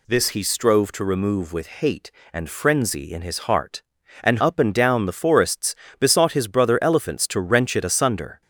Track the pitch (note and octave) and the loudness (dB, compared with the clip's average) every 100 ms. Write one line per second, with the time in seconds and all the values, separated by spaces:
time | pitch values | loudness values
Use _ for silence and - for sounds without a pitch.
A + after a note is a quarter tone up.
0 | - A#2+ - G#2+ F#2+ - A#2+ G#2+ G2+ - | 0 0 0 -2 -4 0 4 4 2 -4
1 | G2 F#2 G2+ G2+ D#2+ E2 D#2 - D3+ F2 | -2 0 0 -2 -4 -8 -8 -2 -2 -2
2 | - _ - E2 D#2+ - D3 D3+ A2 D2 | -12 _ -12 -10 -10 -2 0 0 0 -4
3 | D2 E2+ F2 - - F#2+ - - _ _ | -8 -10 -8 -8 0 -2 -2 -16 _ _
4 | _ - - A#2 C#3+ E3 A#2 G2 B2 A#2+ | _ -2 0 2 0 2 0 2 2 2
5 | F#2+ - D#3+ C#3+ F2 - - - - - | -2 -2 2 4 2 -2 -6 -8 -20 -2
6 | C3+ - E3 D3 A2 A2+ A#2+ A#2+ D#3+ D#3+ | 2 4 4 2 0 2 2 2 2 0
7 | - C#2+ - G#2 F2+ A#2+ B2+ A2 F2+ - | -2 -6 -4 -4 2 2 2 -2 -2 0
8 | C3+ F#2+ C2 - | 0 -2 -8 -14